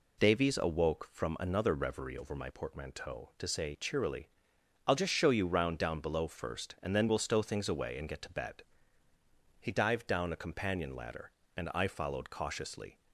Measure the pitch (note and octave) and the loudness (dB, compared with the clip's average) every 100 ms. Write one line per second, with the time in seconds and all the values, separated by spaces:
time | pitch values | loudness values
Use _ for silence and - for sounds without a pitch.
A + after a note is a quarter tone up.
0 | _ _ G#2 A2 C3+ - F2 D#2+ E2 D2+ | _ _ 6 6 2 2 0 4 4 2
1 | - - E2 D#2+ F2+ F#2+ A2 D2+ C2+ - | -8 -4 -2 -2 0 2 2 2 -2 -4
2 | C2 B1+ - C#2+ B1+ - E2 D2 C2+ - | -8 -10 -8 -8 -8 -8 -8 -8 -10 -10
3 | - A#1+ - _ - - D#2 D2 - C#3+ | -10 -10 -12 _ -6 -2 -4 -4 -4 0
4 | F#2 C2 - _ _ _ _ _ - C#3 | 0 -2 -10 _ _ _ _ _ 2 4
5 | F#3+ - D#3+ A#2 F2+ F2 E2+ E2 E2+ D#2 | 2 4 6 6 4 4 4 2 -2 0
6 | D2+ D#2 D#2+ - A#1+ A#1 - - - G2+ | -2 0 -2 -4 -8 -6 -10 -8 0 2
7 | A2 A2 - A2 G#2+ G#2 G2 D#2 B1 B1+ | 4 2 2 0 2 -2 -2 -2 -2 -4
8 | D#2 D2+ - - - - - _ _ _ | -6 -8 -8 -6 -8 -10 -20 _ _ _
9 | _ _ _ _ _ _ - A#2+ G#2+ A#2 | _ _ _ _ _ _ -2 2 2 2
10 | - F#2 F2 E2 E2+ - G2 F#2 C#2+ B1+ | 0 0 0 -4 -6 -4 -2 -2 -4 -6
11 | A#1 C2+ - _ _ - E2 E2+ G2 - | -10 -12 -14 _ _ -8 -4 0 -2 0
12 | D2 C2+ C#2 - D2+ - - - G1+ - | -4 -4 -8 -4 -4 -4 -8 -10 -14 -16
13 | _ | _